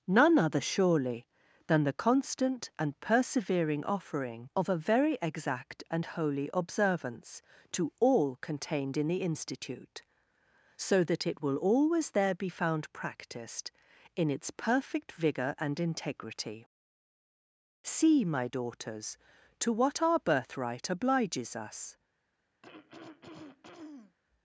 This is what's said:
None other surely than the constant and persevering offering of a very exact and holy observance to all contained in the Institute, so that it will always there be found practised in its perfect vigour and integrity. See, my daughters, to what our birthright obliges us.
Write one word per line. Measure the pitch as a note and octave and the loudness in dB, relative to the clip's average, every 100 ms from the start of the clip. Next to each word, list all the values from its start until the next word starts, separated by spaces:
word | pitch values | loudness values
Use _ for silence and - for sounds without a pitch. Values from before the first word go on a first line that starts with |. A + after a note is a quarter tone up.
| - | 4
None | G3 D#4 D#4 | 6 8 8
other | D#3+ C#3+ | 4 0
surely | - - F#3 E3 B2+ A#2 - _ _ _ - | 0 2 4 4 2 -4 -10 _ _ _ 2
than | D#3 | 4
the | C#3+ | 4
constant | - A3+ C4+ - - C4 B3+ - - | 2 2 2 0 -2 -2 -2 -10 -4
and | D3+ - | -6 -4
persevering | - A#3 B3+ B3+ G3 F3+ D#3 D3 | 2 2 2 -2 0 0 2 -2
offering | - G3+ - D3+ B2+ A2+ B2 | -2 -4 -4 -6 -6 -8 -6
of | - F#3+ | -2 0
a | E3+ | -2
very | D#3 A3+ D4+ C#4+ | 2 2 2 0
exact | E3 D#3 D3 B2+ - - - | -4 -4 -4 -4 -8 -16 -6
and | E3 | -4
holy | E3 - D#3 C#3 C#3+ | -4 -2 -2 0 -2
observance | F#3 F3 - G3+ F3 B2+ A#2+ - - _ - _ | -4 -4 0 2 2 -4 -10 -16 -20 _ -20 _
to | - D#3+ _ | -4 -4 _
all | B3+ B3+ C#3+ B2+ | 4 4 2 -2
contained | - D3 - D3+ C3+ C#3+ | -8 -8 -4 -4 -2 -2
in | D3+ | 0
the | F#3 | 0
Institute, | F3+ D3+ - C3 - B2 F#2 - _ _ _ _ _ _ _ - | -2 -4 -6 -10 -10 -12 -12 -20 _ _ _ _ _ _ _ -12
so | - G3 | 2 4
that | E3+ E3+ F3 | 4 2 0
it | - | -2
will | D3 C3+ | -2 0
always | F#3 B3 D4+ E4+ - | 4 4 4 2 0
there | G#3 G3 | 0 0
be | F#3 F#3+ | 0 -4
found | - E3+ D#3 D3+ | -2 0 0 -4
practised | - D3 - - B2 A2+ - - _ _ - - | -8 -10 -10 -14 -14 -10 -12 -14 _ _ -20 -12
in | - D#3 | -2 -2
its | C3+ - | -2 -6
perfect | - - C4 - D#4 - | -4 0 0 0 -8 -8
vigour | - D#3+ C#3 C3 - | -2 0 0 -4 -2
and | D3 C#3+ | -4 -2
integrity. | E3+ D#3+ - - A2 - A#2 G#2+ A#2 _ _ _ _ _ _ _ _ _ _ _ | -2 -2 -6 -8 -12 -10 -10 -12 -18 _ _ _ _ _ _ _ _ _ _ _
See, | - - D#4+ D4 | -10 2 6 6
my | F3+ C#3+ B2 | 4 0 0
daughters, | C3+ A#2+ - - G#2+ G#2+ - _ _ _ _ | -2 -4 -6 -10 -8 -12 -14 _ _ _ _
to | A#3 | -2
what | A3 C4+ - | 2 0 2
our | E4 E4 | 2 2
birthright | - C#3 A#2+ - A#2+ B2 - | 4 2 0 -6 -6 -6 -6
obliges | F3+ B3 C4+ G#3+ C#3 A2+ | -2 0 0 0 -4 -6
us. | A#2 G#2+ - - - _ _ _ _ _ _ - D#4+ _ E4 E4 D4 F4 D#4 D4+ - - F4 D#4 C#4+ G3+ _ _ _ | -8 -10 -12 -16 -18 _ _ _ _ _ _ -20 -20 _ -20 -18 -18 -18 -16 -18 -18 -20 -18 -16 -16 -20 _ _ _